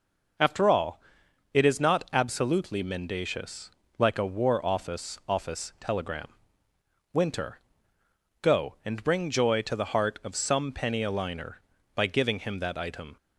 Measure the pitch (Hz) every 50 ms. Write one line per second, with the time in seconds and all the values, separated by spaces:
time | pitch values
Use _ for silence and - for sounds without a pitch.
0 | _ _ _ _ _ _ _ _ 156 151 - - 196 208 156 98 82 78 - _
1 | _ - _ _ _ _ _ _ _ _ - 139 131 143 131 - 147 156 180 180
2 | - - - 131 127 120 - - 127 120 160 190 180 - 107 101 92 92 92 90
3 | 90 85 95 92 90 - - - - - - - - - _ _ _ _ _ -
4 | 117 113 - - 101 95 95 104 120 127 120 107 - 90 95 90 - - 85 85
5 | - - - - _ - 98 95 - - 82 - - - _ _ - - 110 95
6 | 80 80 80 76 73 - _ _ _ _ _ _ _ _ _ _ _ _ _ _
7 | _ _ - 151 180 165 - - 78 - - - _ _ _ _ _ _ _ _
8 | _ _ _ _ _ _ _ _ - 165 143 95 - - - _ _ 110 113 110
9 | - 147 170 185 180 160 127 127 123 117 113 110 107 - 117 104 104 - - 110
10 | 104 107 - - - 107 95 - - - 139 135 143 143 127 - - 120 113 113
11 | 110 104 98 98 95 90 87 82 78 80 - - _ _ _ _ _ _ _ -
12 | 104 101 - 131 131 120 110 98 - 113 101 92 90 90 85 80 87 87 - -
13 | 82 73 73 _ _ _ _